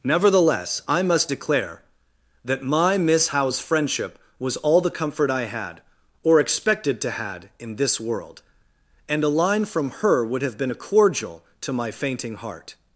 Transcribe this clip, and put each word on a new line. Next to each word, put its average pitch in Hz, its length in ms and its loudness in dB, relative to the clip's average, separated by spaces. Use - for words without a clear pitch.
Nevertheless, 165 840 2
I 165 160 2
must 175 260 2
declare, 127 560 -2
that 131 180 -4
my 165 340 2
Miss 160 320 2
Howe's 135 300 0
friendship 143 580 -2
was 127 180 -4
all 160 240 4
the 170 100 0
comfort 147 380 -2
I 131 160 -2
had, 101 360 -10
or 160 160 6
expected 151 640 0
to 123 100 -4
had 98 380 -10
in 113 160 -10
this 127 240 -2
world; 104 440 -6
and 151 180 -2
a 151 40 2
line 190 360 2
from 151 260 -2
her 151 340 2
would 123 160 -2
have 123 160 -4
been 127 140 -2
a 120 60 -4
cordial 147 680 2
to 135 120 -4
my 120 180 -2
fainting 123 440 -6
heart. 95 400 -12